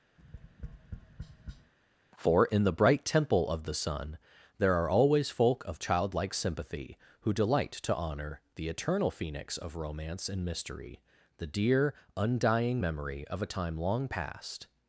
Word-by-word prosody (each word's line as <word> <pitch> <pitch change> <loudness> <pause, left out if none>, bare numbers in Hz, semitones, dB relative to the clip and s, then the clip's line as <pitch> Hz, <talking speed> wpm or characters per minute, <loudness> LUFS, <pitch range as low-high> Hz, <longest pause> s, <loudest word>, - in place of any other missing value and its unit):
For - - +5
in 105 0 +2
the 95 - +4
bright 140 - +5
Temple 155 - +3
of 80 -1 -3
the - - -6
Sun 75 +3 -2 0.4
there 95 -2 +4
are 85 -2 +1
always 140 +7 +5
folk 120 +1 +2
of 85 -4 -9
childlike 90 -1 -1
sympathy - - -4 0.3
who - - 0
delight - - +2
to - - -2
honor 75 -2 -6 0.2
the 80 +1 -5
eternal 180 - 0
Phoenix 75 -5 -6
of - - -11
romance 80 +4 -5
and 95 -2 -4
mystery, 85 -1 -6 0.4
the 85 - -7
dear, 130 - +3 0.2
undying 120 +3 +2
memory 75 -5 -4
of 100 +2 -6
a 100 - -3
time 85 -4 -4
long 100 +11 -1
past. - - -7
90 Hz, 140 wpm, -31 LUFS, 80-120 Hz, 0.4 s, For